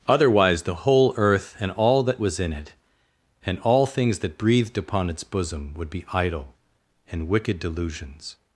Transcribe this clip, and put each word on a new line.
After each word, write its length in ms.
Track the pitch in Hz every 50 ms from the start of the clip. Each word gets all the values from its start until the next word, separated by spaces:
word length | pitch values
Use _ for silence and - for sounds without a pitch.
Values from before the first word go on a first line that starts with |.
| _
Otherwise 560 | - 127 147 151 127 107 104 95 92 87 82 -
the 120 | - 90
whole 380 | 85 - 135 135 131 131 123 -
earth 380 | 113 104 104 101 92 - - - -
and 120 | 107 95
all 320 | 92 110 110 117 131 135 127
that 160 | 123 127 -
was 200 | 107 98 82 -
in 140 | 92 82 78
it 200 | 73 76 - - _ _ _ _ _ _ _ _ _ _ _ _ _ _
and 140 | 101 95 92
all 260 | - 117 123 135 135
things 340 | 131 - - 123 120 104 -
that 180 | - 90 -
breathed 400 | - 107 110 120 123 117 104 _
upon 320 | 101 92 - - 98 92 87
its 140 | 85 - -
bosom 500 | _ - 98 87 78 85 76 73 71 71
would 140 | 80 85 76
be 160 | - 87 - - -
idle 420 | 92 90 90 82 76 69 67 _ _ _ _ _ _ _ _ _ _ _ _
and 160 | - 82 80
wicked 320 | 82 98 110 - - 101 85
delusions. 760 | 90 85 80 87 87 85 76 - - 67 69 - - - - _ _ _ _